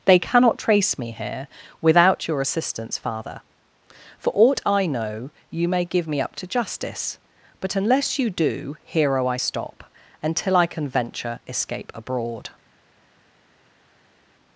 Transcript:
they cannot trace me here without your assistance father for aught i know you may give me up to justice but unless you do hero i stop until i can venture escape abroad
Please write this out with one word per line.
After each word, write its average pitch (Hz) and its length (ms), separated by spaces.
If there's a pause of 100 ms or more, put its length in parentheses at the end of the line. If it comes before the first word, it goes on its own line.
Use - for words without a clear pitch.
they 185 140
cannot 247 380
trace 208 400
me 117 140
here 117 360 (340)
without 170 460
your 143 140
assistance 123 560
father - 440 (800)
for - 160
aught 247 300
i 202 200
know 117 440 (200)
you 165 180
may 180 180
give 175 220
me 147 140
up - 160
to 185 100
justice - 720 (420)
but 185 160
unless 226 440
you 247 100
do 135 540
hero 139 440
i 127 100
stop - 480 (400)
until 165 340
i 170 100
can 151 220
venture 120 580
escape - 480
abroad 117 560 (2000)